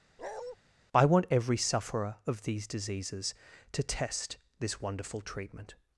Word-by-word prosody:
I 125 +3 +10
want 180 +4 +7
every 120 -1 +4
sufferer 105 -1 +1
of 115 -7 -3
these 105 -1 -3
diseases 100 -3 -4 0.4
to - - +1
test - - -2 0.2
this - - -3
wonderful 100 +2 -5
treatment. 100 +1 -10
105 Hz, 120 wpm, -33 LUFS, 100-120 Hz, 0.4 s, I